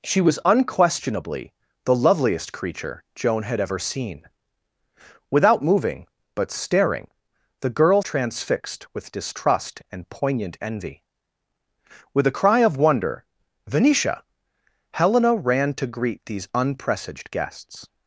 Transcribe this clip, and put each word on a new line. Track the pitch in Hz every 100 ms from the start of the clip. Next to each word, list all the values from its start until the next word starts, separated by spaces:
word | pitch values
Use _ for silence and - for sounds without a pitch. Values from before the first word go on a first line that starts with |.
She | - 190
was | 165 147
unquestionably | 175 233 254 - 175 - - 104 80 73 58 _ _ _
the | -
loveliest | 123 135 185 127 82 -
creature | - 92 82 78 62 _
Joan | - 120 110
had | 107 113
ever | 95 95
seen. | - 139 117 73 - _ _ _ _ _ _ _ - - _
Without | 143 190 233
moving, | 143 190 110 69 - _ _ -
but | 98
staring, | - - 180 160 67 - _ _ _ _ _
the | 131
girl | 110 160 202
transfixed | - 143 120 - - 113 - - -
with | - -
distrust | 98 - - - 101 - - -
and | 92 -
poignant | - 139 131 95 85
envy. | 113 110 85 67 _ _ _ _ _ _ _ _ _ - _
With | 139 131
a | -
cry | 196 233
of | 233 135
wonder | 156 131 87 58 _ _ _ _ -
"Venetia!" | 135 269 285 - - _ _ _ _ _ _ _
Helena | - 175 233 233 233
ran | 123 127 139
to | 139 131
greet | 117 120 104
these | - 101 -
unpresaged | 123 131 135 - 98 - 76 -
guests. | 92 73 - - - - _